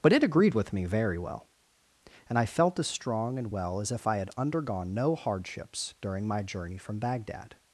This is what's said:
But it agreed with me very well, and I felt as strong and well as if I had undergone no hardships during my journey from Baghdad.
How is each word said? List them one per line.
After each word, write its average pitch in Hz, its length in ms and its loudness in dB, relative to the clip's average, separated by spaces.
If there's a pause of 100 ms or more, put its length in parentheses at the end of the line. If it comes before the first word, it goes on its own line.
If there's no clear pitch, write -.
But 165 120 8
it 294 100 6
agreed 180 320 6
with 107 180 2
me 95 120 -2
very 101 320 0
well, - 300 -8 (800)
and 123 100 0
I 117 80 4
felt 175 340 2
as 156 80 -2
strong 117 500 -2
and 113 160 -4
well 92 280 -2
as 104 120 -4
if 113 160 -2
I 107 100 2
had 95 200 -2
undergone 127 560 -2
no 139 220 2
hardships - 840 -6
during 98 260 -4
my 104 160 0
journey 92 360 -8
from 107 220 -8
Baghdad. 120 560 -6 (180)